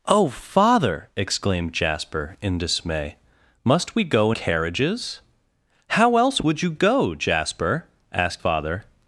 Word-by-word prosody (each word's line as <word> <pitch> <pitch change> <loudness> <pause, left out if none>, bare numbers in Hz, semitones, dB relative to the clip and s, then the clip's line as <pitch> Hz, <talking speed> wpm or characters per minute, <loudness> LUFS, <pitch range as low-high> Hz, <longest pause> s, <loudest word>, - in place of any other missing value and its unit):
"Oh, 200 -3 +5
father," 205 - +2
exclaimed 85 -4 -2
Jasper, 80 -2 -3
in 95 -3 -2
dismay, 80 -3 -3 0.5
"must 135 +9 +2
we 230 - +3
go 115 - +2
carriages?" 115 - -2 0.7
"How 235 +2 +5
else 260 +3 +3
would 155 +1 0
you 180 - 0
go, 155 - +2
Jasper?" - - -1 0.3
asked - - -1
father. 80 +5 -3
110 Hz, 120 wpm, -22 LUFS, -, 0.7 s, Oh